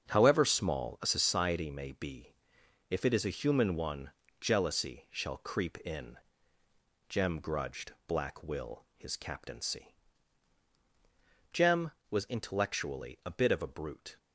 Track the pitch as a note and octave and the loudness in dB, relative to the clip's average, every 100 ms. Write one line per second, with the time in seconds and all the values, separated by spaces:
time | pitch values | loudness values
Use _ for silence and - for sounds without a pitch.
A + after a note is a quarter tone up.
0 | - G#2 B2 D#3 C3+ - F#2+ C2+ A#1 - | 2 6 8 8 4 2 2 0 -2 -4
1 | - C#2+ - G2 F2 E2 D2+ C#2 C#2 C2+ | -4 0 0 2 0 0 -4 -6 -10 -8
2 | C#2+ B2 - _ _ _ _ _ _ F#2 | -10 -10 -16 _ _ _ _ _ _ 0
3 | B2+ A2+ G2+ - C#3+ C#3+ G#2+ E2 D#2+ C#2+ | 2 2 0 0 2 4 4 2 -2 -4
4 | C2+ _ _ _ - G#2+ E2 - C#2+ B1 | -10 _ _ _ 2 2 2 -2 -6 -10
5 | _ - - C2+ - - E2+ - - D#2 | _ -8 -6 -8 -4 -2 -2 -4 -8 -8
6 | A#1+ A#1 _ _ _ _ _ _ _ _ | -8 -18 _ _ _ _ _ _ _ _
7 | _ G2+ F#2 D#2+ D#2+ D2+ B1+ - - - | _ 2 2 0 -2 -2 -4 -8 -12 -14
8 | - D#2+ C#2 - D2+ C#2+ A#1 A1+ _ _ | -2 -2 -2 -8 -6 -6 -6 -12 _ _
9 | C2+ - - C#2+ - B1 - - - _ | -10 -8 -8 -8 -10 -8 -8 -8 -12 _
10 | _ _ _ _ _ _ _ _ _ _ | _ _ _ _ _ _ _ _ _ _
11 | _ _ _ _ _ - F3 E3+ E3 _ | _ _ _ _ _ 4 4 4 0 _
12 | _ G#2 - A#2 - G2 G2+ - D2 C2+ | _ -2 0 -6 -4 0 0 0 -4 -6
13 | B1 - F2+ - B2 G2 D2+ - D#2 C2+ | -8 -10 -12 2 2 2 -2 -6 -8 -8
14 | - - _ | -16 -20 _